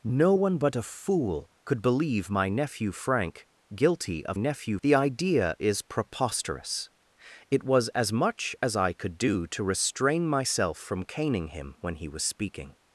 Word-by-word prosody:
No 145 - +5
one 195 -2 +4
but 145 -3 +2
a 120 - -1
fool 115 - -2
could 115 - -1
believe 125 - +1
my 95 -1 +2
nephew 110 -1 -2
Frank 110 -1 -2 0.3
guilty 95 - +1
of 95 +1 -4
nephew; 110 -1 -2
the 145 +1 +6
idea 140 +6 +2
is 105 -2 +1
preposterous, - - -3 0.6
it 135 - +2
was 130 -4 +4
as 115 -4 +1
much 115 - 0
as - - +1
I 95 -1 +3
could 90 -3 -8
do 95 -3 +1
to 105 - -4
restrain 135 - +2
myself 135 -4 +1
from 95 -3 -6
caning 125 - -2
him 70 -5 -12
when 85 -1 -6
he 80 0 -10
was 80 +2 -5
speaking." - - -4
115 Hz, 160 wpm, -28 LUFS, 95-145 Hz, 0.6 s, the